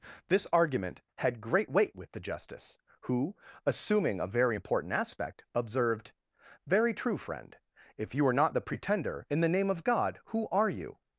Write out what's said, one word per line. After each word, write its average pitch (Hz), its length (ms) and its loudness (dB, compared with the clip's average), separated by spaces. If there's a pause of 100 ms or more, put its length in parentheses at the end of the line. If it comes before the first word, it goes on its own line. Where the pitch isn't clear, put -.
(280)
This 196 220 2
argument 131 500 2 (180)
had 123 200 0
great 113 300 0
weight 175 260 2
with 90 140 -10
the - 100 -10
justice, - 560 -10 (260)
who, 131 360 -2 (300)
assuming 143 520 2
a 85 60 0
very 117 300 2
important 95 400 0
aspect, 120 500 -4 (140)
observed, 117 560 0 (560)
"Very 220 260 2
true, 220 220 -2
friend, 60 400 -10 (400)
if 107 180 -6
you 143 140 2
are 123 100 4
not 151 160 2
the - 80 0
Pretender, 123 720 -4
in 156 100 2
the 165 140 4
name 196 160 2
of 175 140 -4
God, 127 400 0
who 226 240 -4
are 208 200 2
you? 95 300 -6 (200)